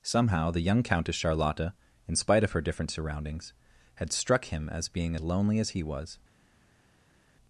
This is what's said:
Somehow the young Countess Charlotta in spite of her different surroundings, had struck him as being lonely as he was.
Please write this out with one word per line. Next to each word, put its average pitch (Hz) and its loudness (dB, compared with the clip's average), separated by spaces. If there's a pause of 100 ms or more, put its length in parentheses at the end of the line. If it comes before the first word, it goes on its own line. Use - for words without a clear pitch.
Somehow 95 2
the 85 0
young 101 4
Countess 85 0
Charlotta 80 0 (320)
in 82 -2
spite 107 4
of 101 0
her 85 0
different 78 -4
surroundings, 76 -6 (420)
had 80 -4
struck - 2
him 78 -4
as 78 -6
being 85 -2
lonely 101 2
as 104 -2
he 92 -4
was. 76 -8 (1300)